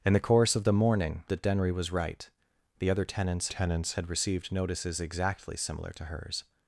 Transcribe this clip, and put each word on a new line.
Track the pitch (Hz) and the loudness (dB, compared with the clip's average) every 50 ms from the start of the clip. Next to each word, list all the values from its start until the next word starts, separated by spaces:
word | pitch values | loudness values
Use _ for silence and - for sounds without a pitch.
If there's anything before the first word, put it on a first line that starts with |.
| _ | _
In | 98 98 | 4 4
the | 101 - | 4 6
course | - 117 117 117 113 - | 6 6 6 6 6 2
of | 113 104 | 2 4
the | 110 104 | 4 4
morning | 104 110 113 113 101 85 78 78 80 - - | 6 6 4 4 2 0 -2 -4 -6 -4 -4
that | 98 85 | -6 0
Denry | - 101 98 98 95 90 | 0 0 2 2 2 0
was | 90 92 87 85 | 0 -2 -4 -2
right | 90 87 85 82 82 _ - - _ _ _ _ _ _ _ _ _ _ | -2 -2 -2 -2 -6 _ -16 -20 _ _ _ _ _ _ _ _ _ _
the | 90 92 | 0 2
other | 95 101 95 | 2 2 0
tenants | - - - 98 92 87 87 - | -2 -2 -2 0 0 0 -2 -4
tenants | - - - 95 85 85 82 82 - - | -6 -2 -2 0 0 0 0 -2 -2 -4
had | - 85 85 | -6 -6 -4
received | 87 - - 101 95 90 - - | -4 -4 -2 -2 -2 -4 -4 -4
notices | 95 95 92 90 90 - - 90 85 - | -4 -4 -2 -2 -4 -6 -6 -6 -6 -6
exactly | 85 80 85 85 90 95 98 - - - - | -6 -6 -4 -2 -2 -2 -4 -6 -12 -14 -8
similar | - - - 80 80 85 87 | -8 -8 -8 -6 -8 -8 -10
to | - - - | -10 -12 -12
hers. | 76 76 - - 85 85 - - _ _ _ _ | -10 -10 -12 -10 -10 -12 -12 -14 _ _ _ _